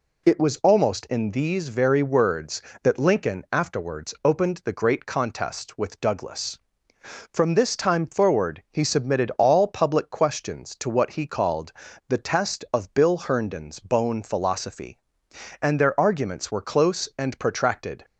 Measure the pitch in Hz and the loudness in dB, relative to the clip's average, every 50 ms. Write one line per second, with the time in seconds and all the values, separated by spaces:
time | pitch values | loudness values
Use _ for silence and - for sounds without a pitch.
0 | _ _ _ _ _ 170 156 - 156 151 - - - 185 208 214 156 110 95 - | _ _ _ _ _ 2 4 4 0 0 0 2 4 4 6 6 4 2 0 -4
1 | - - 127 117 110 107 101 127 151 160 180 190 170 135 107 120 127 131 135 143 | -6 -4 -4 -2 -2 -2 -2 -2 -2 -2 -2 -4 -6 -4 0 2 2 4 4 2
2 | 143 135 135 131 117 98 82 80 78 76 - - _ - - - _ 131 117 - | 2 2 4 4 4 4 2 -2 -8 -10 -14 -14 _ -18 -20 0 _ 2 2 4
3 | 135 175 202 208 - 110 98 92 - _ - 147 170 - - 104 85 85 80 76 | 2 2 2 2 0 -4 -4 -4 -6 _ -2 -2 -2 -2 -6 -8 -8 -6 -10 -10
4 | 78 - - _ - 151 156 - 180 180 180 - _ 117 104 - 110 113 135 147 | -12 -14 -16 _ 2 2 2 2 0 -2 -2 -4 _ -6 -4 0 2 2 2 0
5 | - - - 139 127 113 - - 87 62 - - - - - - 107 95 - _ | -4 -6 -2 -2 -2 -2 -2 -6 -6 -6 -6 -12 -16 -16 -6 -6 -6 -6 -6 _
6 | - 110 104 90 - - - - - - - _ _ _ _ _ _ _ _ _ | -2 -2 -2 -2 -8 -12 -10 -10 -10 -10 -12 _ _ _ _ _ _ _ _ _
7 | - - - - - _ _ - 165 165 170 190 254 - - - - 196 175 170 | -20 -18 -18 -18 -20 _ _ 0 2 4 4 2 2 2 -2 -2 0 0 2 2
8 | 165 156 - - 202 196 151 110 92 85 78 - _ _ _ 156 151 - - 151 | 0 -2 0 2 2 4 4 2 0 -2 -4 -10 _ _ _ -2 -2 0 0 -2
9 | 120 131 135 127 123 110 - - 117 127 147 180 202 202 - - 170 147 147 151 | 0 0 0 0 0 -2 2 2 4 4 6 4 2 0 2 0 0 2 2 0
10 | - _ - - 160 147 - - - - 82 69 64 - - _ - 127 113 123 | -2 _ -2 0 0 0 0 -6 -8 -10 -10 -10 -14 -18 -14 _ -6 -2 0 0
11 | 117 - - 160 151 147 - - 104 87 80 80 80 - _ - - - - - | 0 0 -2 -8 -8 -6 -2 -2 0 0 0 -4 -6 -10 _ -20 -20 -20 -20 -20
12 | _ _ 127 117 _ - - 175 202 - - - - _ - 117 101 - _ 135 | _ _ -4 -4 _ -2 -2 -2 -2 -2 -8 -10 -6 _ -4 -4 -4 -2 _ 4
13 | 147 170 180 170 - - 135 120 113 101 95 82 78 76 - - - - 123 117 | 4 4 2 -2 -2 -2 -2 -2 -2 -4 -6 -8 -10 -14 -16 -18 -4 0 0 2
14 | 117 117 113 110 101 - 110 92 92 92 92 - - - - - 67 62 - _ | 2 0 -4 -6 -4 -4 -4 -2 0 -2 -2 -2 -6 -12 -12 -12 -14 -14 -16 _
15 | _ _ _ _ _ _ _ - - - - _ - 147 151 143 143 139 - - | _ _ _ _ _ _ _ -20 -20 -20 -8 _ 0 0 2 4 2 2 4 4
16 | 160 208 196 143 123 95 90 78 - - 107 101 - - - 151 156 175 185 - | 2 2 2 0 -2 -4 -4 -8 -8 -6 -6 -6 -6 0 2 2 2 2 0 -4
17 | - - _ - 135 135 120 _ - 117 - - - 123 117 _ - 98 71 - | -8 -10 _ -6 -6 -6 -6 _ -2 -2 -2 0 -2 -2 -2 _ -8 -10 -10 -12
18 | - _ _ | -16 _ _